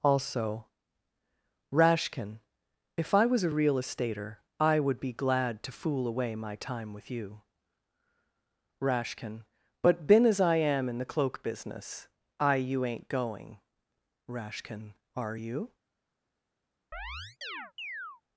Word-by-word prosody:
Also, 125 -6 +1 1.1
Rashkin, 145 -9 +3 0.6
if 165 +2 -3
I 205 +3 +8
was 245 -4 +2
a 170 - +3
real 150 -2 +3
estater 110 -4 -4 0.2
I 155 0 +5
would 135 -3 +1
be 130 -2 -4
glad 130 -3 0
to 135 - -6
fool 135 -2 -2
away 120 -1 -2
my 110 -1 -6
time 110 -3 -7
with 105 - -15
you, 105 -4 -7 1.4
Rashkin, 120 -4 -2 0.4
but 175 -3 +5
been 220 +7 +9
as 210 -4 +5
I 170 -3 +5
am 140 -5 +2
in 120 0 -4
the 130 - -3
cloak 135 -3 -1
business - - -8 0.3
I 140 -1 +5
you 130 0 0
ain't 120 -2 -6
going, 115 -4 -4 0.7
Rashkin, 110 -2 -9 0.2
are 110 -3 -4
you?" 115 - -6
130 Hz, 120 wpm, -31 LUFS, 115-150 Hz, 1.4 s, been